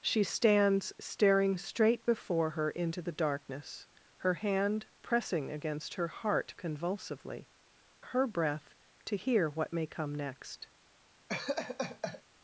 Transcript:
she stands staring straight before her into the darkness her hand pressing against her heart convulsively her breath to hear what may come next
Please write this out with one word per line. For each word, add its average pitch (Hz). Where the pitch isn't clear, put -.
she 214
stands 202
staring 196
straight 226
before 165
her 151
into 170
the 170
darkness 143
her 180
hand 202
pressing 170
against 151
her 170
heart 165
convulsively 147
her 254
breath 156
to 214
hear 190
what 156
may 160
come 147
next -